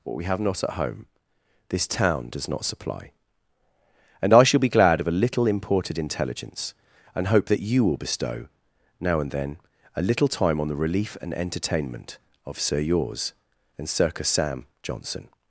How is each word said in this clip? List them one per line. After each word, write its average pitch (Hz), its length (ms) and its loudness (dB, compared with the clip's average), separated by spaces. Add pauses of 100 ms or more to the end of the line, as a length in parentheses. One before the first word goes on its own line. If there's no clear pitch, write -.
What 58 120 -6
we 82 100 -6
have 95 140 0
not 101 240 0
at - 80 -2
home 57 360 -4 (600)
this - 180 -2
town 78 420 0
does - 200 -8
not - 160 -4
supply, - 460 -8 (1080)
and 101 120 6
I 120 100 12
shall 135 160 4
be 131 80 4
glad 92 320 6
of 78 80 -2
a 85 100 2
little 120 300 2
imported 98 500 0
intelligence, 71 760 -6 (420)
and 92 120 -2
hope 104 180 6
that - 160 0
you 117 240 2
will 78 100 2
bestow, 58 520 -6 (520)
now 87 220 0
and 71 100 -4
then, 71 240 -4 (400)
a - 60 -2
little 120 260 2
time 82 320 0
on 76 80 -2
the 73 80 -2
relief 85 460 -2
and 82 120 -6
entertainment 78 840 -6 (280)
of, 69 140 -10
Sir, - 200 -2
'Yours, 76 540 -2 (440)
and 76 100 -8
circa. - 380 0
'Sam. 67 400 -2 (180)
Johnson.' - 480 -10 (180)